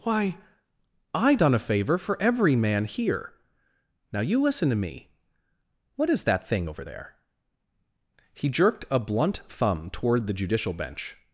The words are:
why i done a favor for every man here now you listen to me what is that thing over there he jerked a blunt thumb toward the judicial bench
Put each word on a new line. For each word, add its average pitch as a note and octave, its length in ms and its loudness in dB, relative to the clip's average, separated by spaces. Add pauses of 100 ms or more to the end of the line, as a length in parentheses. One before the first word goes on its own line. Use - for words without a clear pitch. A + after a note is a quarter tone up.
why G#3+ 360 -2 (720)
i A#3+ 220 4
done D#3 200 6
a A#2 60 4
favor G#2+ 380 0
for - 240 -4
every G#3+ 340 4
man G#2+ 300 2
here F3 480 -4 (800)
now G#2 80 -2
you G3 200 0
listen C4+ 280 2
to B2 80 2
me D#2+ 340 -6 (840)
what D#4+ 120 0
is D4 140 0
that F#2+ 240 0
thing F2 220 -2
over D#2 180 -10
there - 320 -14 (1200)
he C#3+ 140 -2
jerked F#3+ 420 2
a C3+ 80 2
blunt A#2 480 0
thumb F2+ 440 -2
toward A#2+ 360 0
the G2+ 60 -2
judicial G2 400 -2
bench D2+ 440 -10 (160)